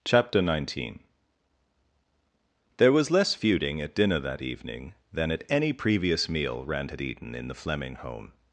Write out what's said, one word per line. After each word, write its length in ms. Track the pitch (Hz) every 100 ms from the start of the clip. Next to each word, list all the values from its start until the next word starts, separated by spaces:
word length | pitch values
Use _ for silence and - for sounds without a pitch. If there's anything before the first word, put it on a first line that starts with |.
CHAPTER 380 | - 120 120 101
nineteen 560 | 90 78 71 - 60 - _ _ _ _ _ _ _ _ _ _ _ _ _ _ _ _ _ -
There 140 | 127
was 200 | 147 143
less 240 | 180 202
feuding 440 | - 110 87 71 76
at 120 | 76
dinner 260 | - 104 80
that 220 | 67 67
evening 540 | 65 60 - 58 65 - _
than 160 | 80 80
at 140 | 82 -
any 260 | 143 156
previous 540 | 143 107 104 87 80 -
meal 360 | 80 69 60
Rand 260 | 67 71 69
had 140 | 76
eaten 340 | 69 58 58
in 140 | 60 62
the 60 |
Fleming 400 | 64 82 76 65
home. 360 | 64 64 58 52 _ _